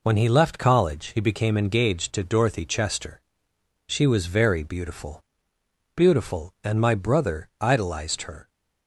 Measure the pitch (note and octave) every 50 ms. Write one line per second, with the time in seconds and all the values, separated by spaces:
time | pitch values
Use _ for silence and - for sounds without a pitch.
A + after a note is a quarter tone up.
0 | _ A2 A2 G#2 A#2 A#2 A#2 D3 E3 D#3 - - - B2+ B2+ B2 G2 D#2 D2 D2+
1 | - - - A2+ G2+ A2+ G#2 - A2+ A2 G#2+ G#2+ G#2 G2 G2+ A#2 A#2+ A2 F2+ E2
2 | - - - G#2+ F#2+ F2 A2 A2 A#2 G#2+ - - E2 - - - G#2+ G2 - -
3 | - - - _ _ _ _ _ _ _ _ _ _ _ _ _ _ - - -
4 | D3 C#3 A#2+ G#2 E2+ F2 F2 G#2+ A#2 A2+ F#2 D#2+ D#2 D#2+ F2 F2 F2 E2 - -
5 | - C#2+ - - _ _ _ _ _ _ _ _ _ _ _ _ _ _ _ -
6 | E3+ F#3 E3+ C#3 G2 - - E2 D#2 F#2 _ _ - G#2 G#2+ A2 A2+ A#2+ A2+ G2
7 | F#2 A2 C3 E3 C#3+ G2 D#2 D#2 - _ _ _ G#2+ A#2+ C#3 B2 G2 F2 E2 D#2
8 | D#2 D2+ - - - - D#2 D#2 - _ _ _ _ _ _ _ _